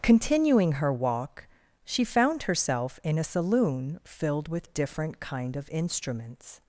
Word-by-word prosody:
Continuing 235 - +6
her 140 0 +1
walk, 125 0 -3 0.4
she 250 - +1
found 245 +7 +3
herself 135 -8 0
in 155 -1 0
a - - 0
saloon 170 - 0
filled 150 0 -3
with 170 0 -7
different 150 +2 -4
kind 130 0 -6
of 140 +1 -9
instruments. 130 -8 -5
155 Hz, 135 wpm, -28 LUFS, 135-185 Hz, 0.4 s, Continuing